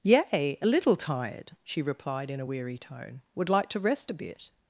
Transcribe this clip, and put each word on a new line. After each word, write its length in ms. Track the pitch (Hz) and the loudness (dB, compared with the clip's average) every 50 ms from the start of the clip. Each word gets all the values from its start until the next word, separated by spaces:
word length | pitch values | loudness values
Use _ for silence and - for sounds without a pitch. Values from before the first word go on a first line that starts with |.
| - | 8
"Yea, 540 | 185 226 277 359 - - 160 143 143 139 - | 8 6 6 6 2 0 0 2 0 -2 0
a 80 | - | 2
little 300 | 220 247 339 - 277 190 | 2 2 4 4 4 4
tired," 640 | - - - 143 127 123 107 - - - - - _ _ | 4 2 -2 -2 -2 -2 -6 -8 -10 -14 -18 -20 _ _
she 180 | - - 165 143 | -6 -4 -2 -2
replied 480 | 143 135 - - 143 135 135 139 135 | -2 -4 -4 -4 -6 -4 -4 -4 -6
in 80 | 139 135 | -6 -6
a 60 | 131 | -6
weary 340 | 131 135 131 123 123 123 | -4 -4 -4 -4 -6 -8
tone. 460 | 127 - - 135 123 - - - 131 _ _ _ | -10 -12 -14 -14 -14 -12 -14 -14 -16 _ _ _
"Would 160 | - 180 175 | -4 0 2
like 200 | 190 196 196 - | 2 2 2 0
to 100 | - 208 | -6 -2
rest 320 | 185 - - - - - | 0 0 0 0 -4 -10
a 40 | - | -10
bit?" 360 | - - 90 - - - - _ _ _ | -8 -8 -12 -12 -14 -18 -20 _ _ _